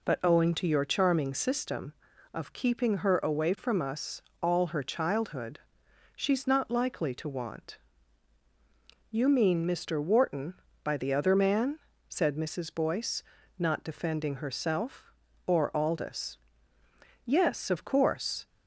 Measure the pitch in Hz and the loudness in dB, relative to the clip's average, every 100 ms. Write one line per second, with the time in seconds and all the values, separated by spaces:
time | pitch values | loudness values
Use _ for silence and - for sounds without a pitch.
0 | - 165 180 170 165 165 175 147 139 - | 0 2 4 4 4 0 0 0 0 2
1 | 185 170 135 135 - 277 - 139 - - | 4 4 0 -2 -2 -4 -4 -6 -6 -14
2 | _ _ - - - - 247 240 240 196 | _ _ -10 -8 -8 -2 -2 0 0 2
3 | 196 185 156 147 156 196 - 208 139 147 | 2 2 2 0 0 0 0 0 0 -6
4 | - - _ _ 175 175 175 160 135 - | -8 -12 _ _ 0 2 2 -2 -4 -4
5 | 160 214 220 139 117 143 _ _ _ _ | 0 0 -2 -6 -8 -10 _ _ _ _
6 | _ - - 269 - 269 - 240 254 - | _ -6 0 0 2 0 0 -2 -2 -2
7 | 147 123 151 135 117 - - - _ _ | -4 -4 -6 -6 -6 -8 -16 -20 _ _
8 | _ _ _ _ _ _ _ _ - _ | _ _ _ _ _ _ _ _ -20 _
9 | _ 220 262 269 202 170 170 175 - 156 | _ 0 4 6 4 4 2 -2 -2 -2
10 | 156 220 262 143 147 190 _ _ - 147 | 2 2 2 -2 -6 -10 _ _ -4 -2
11 | 135 135 170 190 196 202 254 311 _ _ | 0 2 4 4 4 2 0 -4 _ _
12 | _ - 156 143 156 - 165 - 156 185 | _ -2 0 0 -4 -4 -6 -2 -2 -2
13 | 233 - - - _ - 170 156 - - | -4 -8 -10 -20 _ -4 -2 -2 -6 -6
14 | 165 156 151 135 147 - 165 160 247 - | -4 -2 -2 -4 -6 -4 -2 -2 -4 -10
15 | - _ _ _ - 175 143 147 156 165 | -20 _ _ _ 0 2 2 0 0 -2
16 | - - - - _ _ _ _ _ _ | -6 -8 -12 -14 _ _ _ _ _ _
17 | - _ - 294 359 233 - 175 - 269 | -20 _ -2 2 2 0 -4 -4 0 2
18 | 214 - - - - _ | 2 0 -6 -8 -12 _